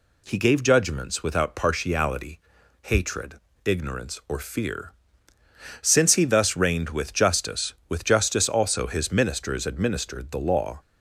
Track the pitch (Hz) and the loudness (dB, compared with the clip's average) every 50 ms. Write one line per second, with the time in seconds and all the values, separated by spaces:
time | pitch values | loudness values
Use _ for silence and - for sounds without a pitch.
0 | _ _ _ _ _ - - 98 - 117 143 143 123 131 131 127 98 - 76 67 | _ _ _ _ _ -6 -4 2 4 4 4 4 4 4 4 4 4 0 -6 -8
1 | 62 53 - - - 78 76 85 78 - - - - 85 80 - - 90 82 80 | -6 -8 -8 -6 -6 -2 0 0 0 0 -2 0 0 0 0 0 -2 -2 0 0
2 | 78 71 65 64 - 71 76 _ _ _ _ _ _ _ _ _ _ - 117 101 | 0 0 -2 -6 -8 -12 -16 _ _ _ _ _ _ _ _ _ _ 0 0 0
3 | - - - - - 67 - - _ _ _ _ _ 104 98 87 78 67 65 62 | 0 -2 -8 -8 -10 -12 -16 -20 _ _ _ _ _ -2 -2 0 -2 -6 -8 -8
4 | 60 67 - - _ - 73 69 - - - 120 110 67 50 - - - _ _ | -8 -10 -12 -14 _ -8 -8 -6 -6 -6 -6 -6 -4 -4 -6 -8 -12 -14 _ _
5 | _ _ _ _ _ _ _ _ _ _ _ - - - - - - - - 151 | _ _ _ _ _ _ _ _ _ _ _ -20 -20 -18 -18 -6 0 4 4 6
6 | 160 160 - - 170 131 113 110 107 - - 85 92 87 85 82 82 76 78 76 | 6 6 6 4 4 4 4 4 4 2 2 2 2 2 2 0 -2 -2 -4 -4
7 | - - - - 107 95 87 - - - 50 - - - - _ _ _ 87 87 | -6 -4 0 2 2 4 2 0 -4 -6 -8 -6 -8 -8 -10 _ _ _ -8 -6
8 | - - 110 110 107 - - 107 - - - 113 107 101 - - 60 - - 80 | 2 2 4 4 4 0 0 0 0 2 2 0 2 2 0 -4 -4 -4 -4 -4
9 | 76 - 92 107 127 95 - - - - 67 62 - 78 65 73 104 120 95 69 | -2 0 0 0 0 0 -2 -6 -6 -6 -6 -4 -4 -6 -4 -2 -2 -2 -2 -4
10 | - - - 64 60 71 - 65 69 85 92 73 50 50 - - _ _ _ _ | -6 -10 -10 -12 -10 -8 -6 -4 0 2 0 0 0 -2 -10 -14 _ _ _ _